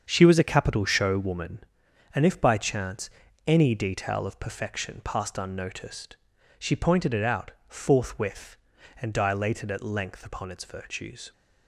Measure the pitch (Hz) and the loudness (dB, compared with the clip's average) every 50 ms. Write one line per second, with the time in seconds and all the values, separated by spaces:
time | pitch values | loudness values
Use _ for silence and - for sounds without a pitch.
0 | _ - - - 170 170 170 160 151 - - 147 - - - 113 98 - - - | _ -4 6 8 10 10 10 6 4 4 2 2 2 2 0 0 0 0 0 2
1 | 104 98 95 98 95 95 90 87 82 90 - 107 - _ _ _ _ _ _ _ | 2 2 0 0 -2 -2 -4 -6 -8 -10 -12 -16 -18 _ _ _ _ _ _ _
2 | _ _ - 139 147 185 - - - 131 113 101 - - - 107 95 92 95 - | _ _ 0 2 2 2 2 4 4 4 4 4 -2 -4 -4 -4 -6 -6 -8 -10
3 | - - - - - _ _ _ _ - 156 165 156 127 113 104 110 95 92 - | -12 -14 -16 -20 -20 _ _ _ _ 2 4 6 6 4 4 0 -2 -4 -4 -4
4 | - - 104 101 101 98 - _ - - - - 113 - - - - - - 110 | -4 -4 -4 -4 -4 -6 -8 _ -10 -10 -8 -8 -8 -8 -6 -8 -10 -8 -10 -12
5 | - - - 113 104 - - 107 95 95 95 95 92 92 - - - - - - | -12 -4 -4 -4 -4 -4 -6 -6 -6 -6 -6 -6 -8 -8 -8 -10 -14 -14 -14 -14
6 | - _ - _ _ _ _ _ _ _ _ _ - - - - - 165 175 185 | -16 _ -20 _ _ _ _ _ _ _ _ _ -4 -4 -2 0 2 2 2 2
7 | - 147 120 104 104 120 117 95 - - - _ _ _ - - - - 143 131 | 2 0 -2 0 0 -2 -2 -4 -6 -12 -20 _ _ _ -16 -6 4 4 4 4
8 | 120 - - - 110 95 - - - - - _ _ _ _ _ - - - - | 4 -2 -6 -4 -4 -4 -4 -10 -20 -20 -20 _ _ _ _ _ -20 -20 -14 -10
9 | - 110 104 113 101 98 98 101 104 107 110 - - 104 98 98 123 107 104 104 | -8 -4 -2 0 0 2 2 0 0 -2 -2 -4 -4 -8 -8 -6 -6 -4 -4 -4
10 | 95 92 - - - - - - 98 92 90 - - - - - - - - - | -4 -6 -10 -16 -16 -14 -12 -10 -10 -10 -12 -14 -14 -14 -14 -16 -12 -12 -12 -12
11 | 104 110 120 - - - _ _ _ _ _ _ _ | -12 -12 -14 -16 -18 -18 _ _ _ _ _ _ _